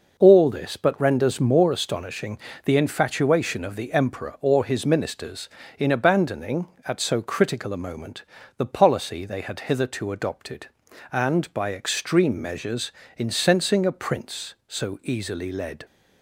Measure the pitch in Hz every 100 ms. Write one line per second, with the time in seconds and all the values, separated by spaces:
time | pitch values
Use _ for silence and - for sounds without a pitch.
0 | _ _ 190 190 151 92 - - 143 -
1 | 139 135 131 - 123 139 180 127 - 90
2 | 90 - 110 107 - - - 139 147 -
3 | 135 - 139 165 - 95 92 104 120 151
4 | 131 - 71 - 139 139 117 127 143 160
5 | 104 - 80 - - - - - 143 131
6 | 170 196 156 82 85 151 180 _ - 120
7 | - 120 110 - - 127 - 95 90 82
8 | 95 - - - - _ 123 - 196 104
9 | - 82 101 98 - 98 - 131 127 -
10 | 101 101 101 - - - - _ _ -
11 | - 127 127 170 - - 101 92 - -
12 | - 170 170 87 85 87 104 117 - -
13 | - - 117 - - 180 - 202 185 -
14 | - - - - - - _ - 104 98
15 | - 120 98 87 92 92 85 76 - _
16 | _ _